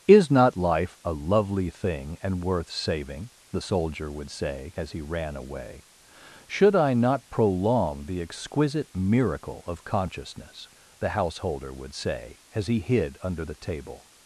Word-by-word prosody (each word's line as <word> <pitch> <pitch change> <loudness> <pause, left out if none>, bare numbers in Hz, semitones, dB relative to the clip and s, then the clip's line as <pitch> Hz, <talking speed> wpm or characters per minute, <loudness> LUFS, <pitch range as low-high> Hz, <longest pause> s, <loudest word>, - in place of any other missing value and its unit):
"Is 195 -5 +11
not 125 -5 +7
life 90 0 +1
a 85 - -1
lovely 95 +4 +1
thing 75 0 -5
and 95 -2 -2
worth 90 -2 -1
saving?" 75 - -4 0.2
the - - -3
soldier 80 -4 -2
would 75 -1 -10
say 65 0 -6
as - - -6
he 85 - -8
ran 75 0 -5
away. 65 0 -12 0.6
"Should 200 +1 +6
I 150 -7 +5
not 125 +2 +2
prolong 100 - +2
the 90 +2 -5
exquisite 145 - -1
miracle 100 +8 +1
of 85 -1 -8
consciousness?" - - -6 0.3
the - - -1
householder 70 -1 -3
would 65 +1 -13
say - - -6
as 110 -1 -3
he 115 -1 +2
hid 125 +1 0
under 85 -3 -5
the 75 -1 -9
table. - - -10
90 Hz, 150 wpm, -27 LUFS, 75-115 Hz, 0.6 s, Is